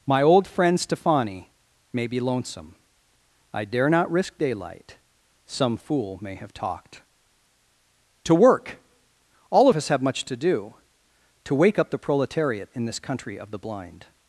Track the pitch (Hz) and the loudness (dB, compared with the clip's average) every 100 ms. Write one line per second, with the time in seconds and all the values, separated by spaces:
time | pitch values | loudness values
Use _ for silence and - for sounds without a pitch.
0 | - 135 147 185 180 - 175 175 - 160 | 2 4 6 6 4 0 2 2 -2 -2
1 | 175 151 110 92 90 _ _ _ _ 123 | 2 0 0 -8 -16 _ _ _ _ -8
2 | 120 123 123 127 113 - 78 87 _ _ | -4 -4 -2 -4 -6 -14 -18 -20 _ _
3 | _ _ _ _ _ 104 107 123 139 165 | _ _ _ _ _ -10 -4 0 2 2
4 | 180 170 185 - 143 110 85 87 - - | 2 -2 -4 -4 -4 -4 -10 -16 -20 -20
5 | _ _ _ _ _ - 127 113 - 147 | _ _ _ _ _ -4 -2 -2 -4 -4
6 | 101 92 101 95 98 - 101 85 _ - | -4 -10 -12 -14 -16 -10 -8 -8 _ -20
7 | _ _ _ _ _ _ _ _ _ _ | _ _ _ _ _ _ _ _ _ _
8 | _ _ - 165 247 170 - - _ _ | _ _ 2 6 8 6 -2 -20 _ _
9 | _ _ _ _ _ 196 269 156 - 139 | _ _ _ _ _ 4 6 4 0 0
10 | 131 - - 123 170 135 101 - _ _ | 0 -4 -10 -4 -2 -2 -6 -18 _ _
11 | _ _ _ _ - 139 190 202 156 135 | _ _ _ _ -4 2 4 2 -2 -4
12 | - 143 131 - 151 104 92 127 117 - | -2 -2 0 -2 -2 -4 -8 -6 -6 -6
13 | - 127 - 101 104 104 110 104 87 85 | -8 -8 -8 -12 -12 -12 -10 -10 -12 -18
14 | - _ | -20 _